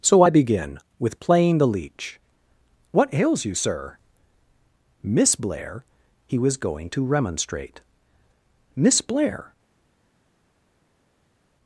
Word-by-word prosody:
So 195 -3 +8
I 180 - +9
begin 110 - +1 0.2
with 115 -3 -4
playing 175 -2 +3
the 140 - +4
leech. 95 - -7 0.7
What 245 - +2
ails 315 +1 0
you, - - -5
sir?" - - -4 1.1
'"Miss - - +4
Blair!" - - -9 0.4
he 130 - -3
was 135 +2 +1
going 85 - -8
to 135 - -3
remonstrate. 130 - -4 1.0
'"Miss 245 +2 +5
Blair! 285 +5 -4
145 Hz, 105 wpm, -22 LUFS, -, 1.1 s, I